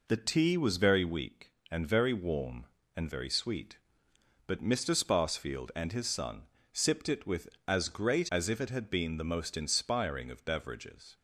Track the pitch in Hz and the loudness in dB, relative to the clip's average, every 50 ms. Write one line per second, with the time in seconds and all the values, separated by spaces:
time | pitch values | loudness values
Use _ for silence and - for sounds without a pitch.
0 | _ - 113 113 - - - 165 160 170 180 175 151 110 90 87 104 101 98 95 | _ 0 0 0 0 2 4 4 4 6 4 4 2 2 4 6 8 8 8 8
1 | 90 85 82 78 65 - _ _ - _ _ _ _ - 85 85 82 73 110 113 | 4 2 0 -4 -4 -6 _ _ -20 _ _ _ _ -6 -4 -2 0 4 4 4
2 | 120 131 123 101 87 87 78 71 67 62 62 60 58 - _ _ _ _ _ 85 | 4 4 0 0 0 0 0 0 -2 -4 -8 -12 -14 -16 _ _ _ _ _ -6
3 | 82 76 73 65 64 69 - - - 120 110 78 55 - - _ _ _ _ _ | -4 -4 -4 -6 -4 -2 -2 -2 -2 -2 -4 -4 -6 -10 -20 _ _ _ _ _
4 | _ _ _ _ _ _ _ _ _ - 95 - - 104 127 123 - - 165 - | _ _ _ _ _ _ _ _ _ -4 -4 -2 2 0 0 0 2 0 0 0
5 | - - 101 87 80 78 - - - 73 67 65 64 - - 82 85 85 101 120 | 2 2 4 2 4 2 -2 -6 -6 -6 -6 -6 -8 -8 -6 -4 -4 -4 -4 -4
6 | 113 - - - 73 58 53 52 - _ _ _ _ _ _ - - 156 156 - | -4 -4 -4 -4 -4 -6 -8 -10 -16 _ _ _ _ _ _ 0 2 2 2 0
7 | - - 143 - - 107 92 85 - - - _ _ - 95 92 80 - - - | 0 -4 -4 -4 -2 -4 -4 -4 -4 -12 -20 _ _ 0 0 0 0 -2 -4 0
8 | 104 117 131 165 175 - 180 - 85 101 113 117 135 110 127 127 110 104 - 90 | 0 2 2 2 0 0 0 0 0 0 -2 -2 -4 -4 -4 -6 -4 -2 0 0
9 | 85 80 80 78 80 82 85 85 80 - - 82 78 - - - - - 117 120 | 0 0 -2 -4 -2 -2 -2 -2 -4 -4 -6 -6 -4 0 -2 -2 0 0 -2 -2
10 | 110 82 69 65 62 62 62 - _ - 80 76 - 65 60 55 - - - - | 0 -2 -4 -6 -8 -10 -14 -8 _ -4 -4 -4 -4 -8 -10 -10 -12 -18 -18 -20
11 | - - - _ | -20 -20 -20 _